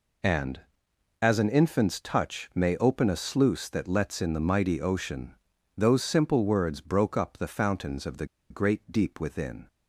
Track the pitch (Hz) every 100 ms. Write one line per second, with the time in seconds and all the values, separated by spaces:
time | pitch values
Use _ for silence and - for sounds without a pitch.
0 | _ _ 101 80 67 65 _ _ _ _
1 | _ _ 113 110 104 139 165 - 98 -
2 | - 123 80 - - 92 90 87 123 131
3 | 120 85 - 139 135 82 - 92 90 98
4 | 101 - 85 80 80 98 92 78 85 92
5 | - 69 64 - _ _ _ - 110 127
6 | - 170 151 139 104 104 85 76 - 95
7 | 107 - 98 - 85 - 101 95 73 69
8 | 80 69 76 _ _ - 101 107 - 110
9 | 95 - 76 87 69 53 - _